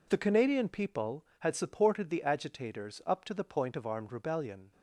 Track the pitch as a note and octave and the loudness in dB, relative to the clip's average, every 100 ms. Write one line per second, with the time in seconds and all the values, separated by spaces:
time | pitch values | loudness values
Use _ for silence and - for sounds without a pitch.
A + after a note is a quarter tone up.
0 | _ F#3+ G#3 G#3+ C4+ C#4 G3 - G3+ C3 | _ 2 4 4 6 2 0 -2 -4 -2
1 | A2 C#3 _ _ E3 - F3+ - G#3+ G#3 | -4 -6 _ _ -2 0 -6 4 4 4
2 | F3 E3 C#3+ D3 D3+ - A#2+ G#2+ G#2 - | -4 -2 0 0 -2 -8 -10 -8 -10 -8
3 | - F#3 - G3+ F#3+ - B2+ C3+ A2+ A2 | -2 -2 -2 -6 -2 -2 -2 -2 -4 -6
4 | G#2+ A#2+ D#3 D#3+ C3 G2 F#2+ _ | -6 -8 -4 -4 -6 -10 -18 _